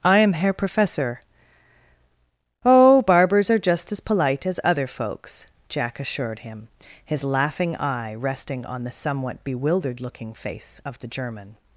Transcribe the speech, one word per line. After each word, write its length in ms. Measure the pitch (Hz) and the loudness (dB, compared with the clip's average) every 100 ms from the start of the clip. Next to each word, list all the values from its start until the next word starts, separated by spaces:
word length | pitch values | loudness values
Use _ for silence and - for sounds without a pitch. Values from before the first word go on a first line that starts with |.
"I 160 | 180 202 | 4 4
am 140 | 214 | 4
Herr 200 | 160 196 | 2 -2
Professor" 680 | 190 196 - 202 - 127 120 _ _ _ _ _ _ _ _ _ _ _ _ _ _ | 0 -2 0 0 0 -4 -6 _ _ _ _ _ _ _ _ _ _ _ _ _ _
"Oh, 360 | 247 254 262 269 | 6 8 10 8
barbers 480 | 220 175 180 202 202 | 6 4 6 4 4
are 100 | 226 | 2
just 320 | 180 170 - | 2 0 -2
as 80 | 208 | -8
polite 460 | - 208 143 139 | -2 0 0 0
as 140 | 185 - | -4 -2
other 220 | - 151 | 0 0
folks," 640 | 131 - 110 - - - - _ _ | -4 -6 -6 -6 -10 -12 -12 _ _
Jack 300 | 147 120 - | -6 -6 -6
assured 400 | 143 - 117 110 | -6 -4 -4 -6
him, 280 | 113 110 110 _ - - | -12 -16 -18 _ -20 -20
his 180 | _ 151 | _ -4
laughing 520 | 139 135 147 - 170 160 | 0 0 0 -2 -4 -2
eye 360 | 143 123 113 | -4 -4 -8
resting 520 | 110 131 135 - 131 | -6 -4 -2 -4 -6
on 180 | 117 123 | -8 -8
the 80 | 123 | -6
somewhat 540 | - 151 139 127 - | -4 -4 -4 -6 -8
bewildered 560 | 139 123 143 185 143 123 | -8 -4 -2 -2 -2 -6
looking 340 | 123 - 113 | -10 -10 -14
face 460 | 110 104 110 - - 139 | -10 -12 -10 -8 -8 -10
of 120 | 123 | -12
the 80 | 127 | -10
German. 500 | - 123 110 98 107 _ | -8 -8 -10 -16 -20 _